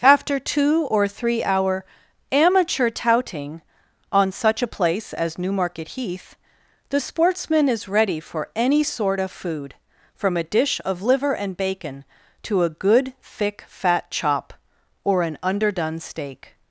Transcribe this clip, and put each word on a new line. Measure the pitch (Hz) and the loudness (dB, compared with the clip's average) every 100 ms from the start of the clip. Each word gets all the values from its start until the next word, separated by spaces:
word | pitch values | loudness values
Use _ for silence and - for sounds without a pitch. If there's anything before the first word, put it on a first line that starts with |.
After | 262 285 - 277 | 6 4 2 -4
two | 269 - 285 320 | -2 0 2 2
or | 320 214 202 | 2 0 0
three | - 233 233 | 0 -2 0
hour | - 190 190 185 - - _ _ _ | 0 0 0 -2 -6 -20 _ _ _
"amateur | 277 330 381 339 - 240 | 2 4 4 2 0 -2
touting" | 233 240 233 247 156 143 160 _ _ _ _ _ | 0 2 2 0 -8 -8 -10 _ _ _ _ _
on | 196 190 | 2 2
such | - 220 220 | 2 0 0
a | 247 | -6
place | - 175 185 - | 0 0 0 -6
as | 165 165 170 | -4 -4 -2
Newmarket | 180 196 175 - 160 | -4 -2 -2 -4 -10
Heath, | - 240 180 - - _ _ _ _ _ | -8 -6 -8 -12 -20 _ _ _ _ _
the | 277 | -4
sportsman | - - 349 349 - 311 285 | -2 0 0 0 0 2 2
is | 233 - | 0 0
ready | 208 214 160 | 0 0 -2
for | - 160 - | -6 -8 -6
any | 214 247 294 | -2 2 2
sort | 294 - 196 190 | 0 -2 -2 0
of | 190 | -4
food, | - 180 156 139 - _ _ _ | -6 -6 -6 -8 -16 _ _ _
from | _ 196 175 | _ -2 0
a | |
dish | 160 214 277 - | 0 0 0 -2
of | - 175 | -4 -2
liver | 208 262 285 | 0 2 0
and | 262 196 | -2 -4
bacon | 180 190 190 147 139 - _ _ _ | -4 -4 -4 -8 -10 -18 _ _ _
to | - 196 | -2 0
a | 170 | 0
good, | 156 190 233 262 - | 0 4 4 2 -12
thick | - - 208 202 - | -20 -4 -4 -4 -20
fat | - 180 175 _ | -4 0 0 _
chop, | - 151 143 - - _ _ _ _ | -4 -2 -2 -4 -20 _ _ _ _
or | 196 185 | 0 0
an | 165 156 | 0 -4
underdone | 180 202 214 185 160 160 | -4 0 -2 -2 -4 -6
steak. | - - 143 131 - _ _ | -10 -10 -10 -12 -20 _ _